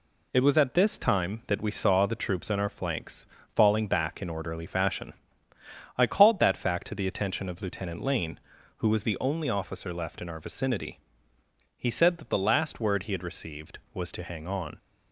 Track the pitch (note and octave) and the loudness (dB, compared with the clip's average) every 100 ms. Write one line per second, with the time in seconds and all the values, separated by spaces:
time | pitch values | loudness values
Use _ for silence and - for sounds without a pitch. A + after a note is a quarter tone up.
0 | _ _ _ C3 C3+ C#3+ C3+ - G#3 - | _ _ _ 2 4 4 4 4 2 2
1 | - G2 F2 A2+ - G2+ G#2 - G#2 F#2+ | 2 2 0 -4 -2 0 0 0 4 4
2 | G2+ A2 - F#2 - G2+ G2+ - F2+ D#2+ | 4 0 -2 -2 0 -2 -2 -2 -4 -4
3 | - - - - _ - G#2 G#2+ G#2 F2+ | -6 -12 -12 -20 _ 4 6 4 0 0
4 | D#2+ - F2 D#2+ D#2+ E2 E2 F#2+ F#2+ - | 0 -4 -6 -4 -6 -6 -4 0 0 -2
5 | - - _ _ _ _ - - - - | -10 -14 _ _ _ _ -20 -20 -10 0
6 | B2 - G#3+ G#3+ G#2 F#2 F#2+ F2 - G2 | 0 6 6 8 2 2 -2 -2 -4 -4
7 | F#2+ - G2 - F#2+ E2+ F#2+ - F2+ E2+ | -4 -2 -4 -2 -6 -4 -6 -6 -6 -4
8 | B2 C3 E2+ D#2+ _ - - _ A2 A2 | -2 -2 -2 -8 _ -20 -20 _ 0 2
9 | A2 G2+ C3 D#3+ D3+ G2+ F2+ F#2+ F#2 F2 | 0 -2 -2 -2 -2 -2 -2 -6 -6 -4
10 | E2 - F2 D#2+ G2+ - C3 G#2 D#2 - | -6 -6 -8 -8 -8 -4 -2 -2 -4 -12
11 | _ _ _ _ _ _ _ _ B2 - | _ _ _ _ _ _ _ _ -2 4
12 | E3+ E3+ C3+ G2+ G2+ B2+ D#3 - A2 G2+ | 2 2 -4 0 2 2 0 -2 0 0
13 | - F#2+ F2 - E2 D2+ D2+ - _ F#2 | -2 -4 -4 -8 -10 -12 -14 -18 _ -6
14 | F2+ - F2 E2 E2 G2 D#2 - _ _ | -4 -4 -8 -8 -4 -4 -4 -10 _ _
15 | _ | _